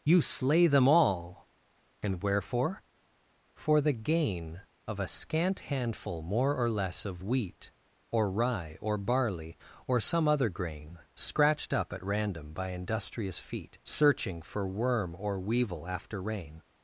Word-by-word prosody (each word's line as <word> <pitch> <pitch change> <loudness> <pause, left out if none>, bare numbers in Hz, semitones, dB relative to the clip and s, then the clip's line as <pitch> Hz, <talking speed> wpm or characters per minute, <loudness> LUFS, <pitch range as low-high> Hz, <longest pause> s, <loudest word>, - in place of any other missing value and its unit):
"You 170 +4 +7
slay 155 +2 +5
them 140 -5 +6
all! 95 - +3 0.5
and 95 -3 -3
wherefore? 110 - 0 0.7
for 150 -1 +3
the 150 0 +2
gain 105 - -1 0.3
Of 105 -2 -5
a 100 - -1
scant 175 - 0
handful 115 - -3
more 125 - +1
or 120 -3 +1
less 95 -4 -1
of 90 -2 -6
wheat, 115 -1 -3 0.4
Or 110 -4 +1
rye, 100 -8 -1
or 105 0 -1
barley, 100 -7 -1 0.3
or 125 -1 +3
some 165 +6 +3
other 150 -5 +3
grain, 80 -3 -7 0.2
Scratched 150 0 +3
up - - 0
at - - -6
random 95 -6 -3
by 95 +2 -4
industrious 95 +1 -3
feet, - - -9
Searching 115 - +2
for 95 +3 -4
worm 105 -4 -1
or 100 -1 -2
weevil 100 -4 -1
after 90 +2 -6
rain! 90 -7 -6
105 Hz, 145 wpm, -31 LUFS, 90-130 Hz, 0.7 s, You